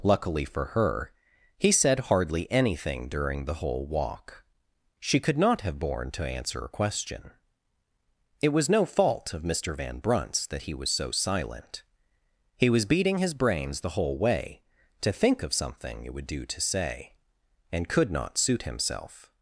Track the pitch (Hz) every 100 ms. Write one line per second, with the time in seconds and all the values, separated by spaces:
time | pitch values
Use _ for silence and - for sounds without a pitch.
0 | 98 98 92 78 71 - 69 113 101 52
1 | - _ _ _ _ _ 202 196 139 131
2 | - 95 82 82 - 127 123 78 78 64
3 | 62 71 71 69 69 85 78 64 69 76
4 | 64 - - - _ _ _ _ _ _
5 | - 139 - 143 208 240 98 71 76 60
6 | 64 - 71 64 - 60 58 - 104 -
7 | - 101 - _ _ _ _ _ _ _
8 | _ _ _ _ 147 151 147 214 180 -
9 | 180 - - 80 85 80 - 73 65 62
10 | 107 117 55 - - 71 - 69 65 -
11 | 65 - - 95 60 58 - - _ _
12 | _ _ _ _ _ _ 123 117 101 170
13 | 190 190 185 139 123 82 69 73 87 104
14 | 76 69 110 85 - - _ _ _ _
15 | 107 - 240 262 73 - 65 - 62 57
16 | 60 65 69 73 58 - - 95 78 62
17 | - _ _ _ _ _ _ 85 85 -
18 | 139 76 55 - - 123 - 60 - -
19 | - - - _